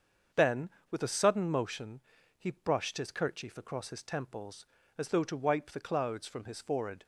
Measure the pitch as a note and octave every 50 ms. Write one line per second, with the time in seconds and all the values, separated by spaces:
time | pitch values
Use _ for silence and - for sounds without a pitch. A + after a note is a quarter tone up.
0 | _ _ _ _ _ _ _ - D#3 B2+ A#2+ B2 D#3 F#3+ - _ _ _ - D#3+
1 | - - - - - G3+ G3+ G#3 F#3 E3 D#3 C3+ A#2 - - - A#2+ G#2+ A2+ C3
2 | _ _ _ _ _ _ _ _ - A2+ - _ _ D#3+ D3 A#2 - - - -
3 | C#3 - - - - C3+ - - - A2+ - - - - D3+ B2+ - - B2+ -
4 | - - - D3 C3 - - A2 G#2 G2+ G2 - - _ _ _ _ _ _ -
5 | C#3+ - - E3+ D#3 - D#3+ C3+ C3 D3 D3 D3+ D3 - - C#3 - - E3+ D3
6 | C3 A#2+ A2+ A2 - - - B2 G#2 A#2+ A2+ - - - D3 B2+ A2+ G#2 G2 F#2+
7 | -